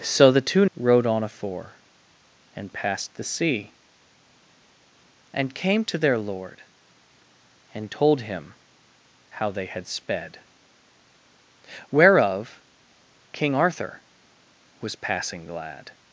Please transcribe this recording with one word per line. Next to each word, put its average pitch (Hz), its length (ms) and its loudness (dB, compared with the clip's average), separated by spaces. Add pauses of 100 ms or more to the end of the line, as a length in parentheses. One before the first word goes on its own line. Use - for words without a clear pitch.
So - 280 6
the 131 100 4
two 190 240 2 (100)
rode 123 320 4
on 110 160 0
afore, 92 500 -10 (800)
and 101 160 -10
passed - 440 -6
the 107 80 -10
sea, 120 480 -4 (1600)
and 135 220 -4
came 208 300 0
to - 120 -6
their 139 220 2
lord, 95 380 -8 (1160)
and 107 160 -10
told 147 320 2
him 92 320 -10 (840)
how 107 100 -2
they 95 160 -6
had 92 220 -12
sped, 85 500 -8 (1500)
whereof 135 720 4 (720)
King 143 240 -2
Arthur - 460 -2 (760)
was 110 140 -8
passing 90 520 -8
glad. 80 480 -12 (180)